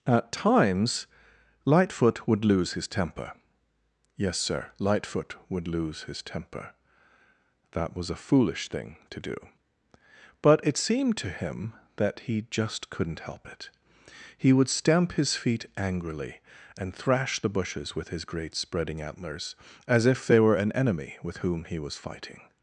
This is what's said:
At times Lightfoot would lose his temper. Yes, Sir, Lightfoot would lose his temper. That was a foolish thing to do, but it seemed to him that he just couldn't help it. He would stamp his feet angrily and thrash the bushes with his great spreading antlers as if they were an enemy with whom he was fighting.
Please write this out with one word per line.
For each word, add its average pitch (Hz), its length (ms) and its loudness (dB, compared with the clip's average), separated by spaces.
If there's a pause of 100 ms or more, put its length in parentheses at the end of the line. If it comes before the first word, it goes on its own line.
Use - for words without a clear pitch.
At 120 240 2
times 120 720 2 (580)
Lightfoot 143 640 4
would 107 160 4
lose 95 300 4
his 90 140 -6
temper. - 460 -6 (840)
Yes, 92 220 -2
Sir, - 420 -4
Lightfoot 98 560 -2 (140)
would 90 180 -4
lose 80 360 -4
his - 200 -12
temper. - 500 -12 (960)
That 82 240 -4
was 87 140 -6
a 85 60 -4
foolish 113 520 2
thing 69 300 -8 (140)
to - 80 -12
do, - 160 -8 (1040)
but 156 240 8
it 151 120 2
seemed 247 400 0
to - 120 -6
him 87 440 -6 (240)
that 101 240 -2
he 110 280 -4
just - 400 -4
couldn't 82 300 -4
help - 280 -14
it. - 260 -18 (680)
He 135 160 6
would 131 160 6
stamp 175 440 2
his 143 220 0
feet 117 300 -2 (120)
angrily 85 640 -4 (380)
and 95 160 -6
thrash 127 460 -2
the 110 80 -2
bushes 90 480 -4
with - 120 -6
his 82 160 -8
great 80 300 -8
spreading 80 460 -4
antlers 76 560 -10 (320)
as 117 180 6
if 127 220 2
they 117 100 8
were 110 160 6
an 101 180 2
enemy 98 520 -2
with 85 140 -8
whom 85 260 -2
he 82 160 -8
was 71 160 -8
fighting. - 520 -14 (140)